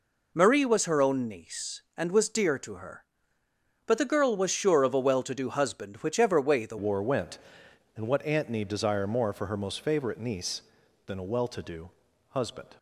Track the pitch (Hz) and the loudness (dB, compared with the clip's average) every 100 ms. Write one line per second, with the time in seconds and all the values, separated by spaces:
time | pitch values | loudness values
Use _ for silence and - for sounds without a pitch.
0 | _ _ _ 156 196 285 269 214 175 151 | _ _ _ 4 6 6 4 2 2 2
1 | 135 135 120 92 - - - - _ - | 2 2 -4 -8 -14 -12 -12 -12 _ -6
2 | 170 202 202 226 180 131 - 90 90 - | 2 2 2 0 0 0 -6 -14 -14 -18
3 | _ _ _ _ _ _ _ _ - 226 | _ _ _ _ _ _ _ _ -2 0
4 | 269 302 269 196 185 - 202 156 135 135 | 2 2 2 2 0 2 4 6 6 4
5 | 131 131 123 131 127 139 135 - 101 104 | 4 2 0 -4 -4 0 -2 -2 -14 -6
6 | 156 190 226 170 131 139 110 110 101 98 | -4 2 4 4 4 0 0 -4 0 0
7 | 107 127 82 - - - - _ _ - | 0 0 -2 -12 -20 -20 -20 _ _ -8
8 | 110 139 156 151 127 113 98 104 107 104 | -2 -2 0 -2 -2 -4 -4 -2 0 0
9 | 98 120 110 98 95 104 98 - - 151 | 0 0 -2 -2 -6 -4 -4 -4 -2 -2
10 | 123 95 117 92 - - _ _ _ _ | -2 -6 -6 -6 -6 -10 _ _ _ _
11 | - 95 92 120 120 - 82 82 87 _ | -12 -10 -4 -4 -4 -6 -10 -12 -14 _
12 | _ _ _ 139 117 - - - | _ _ _ -4 -4 -8 -18 -20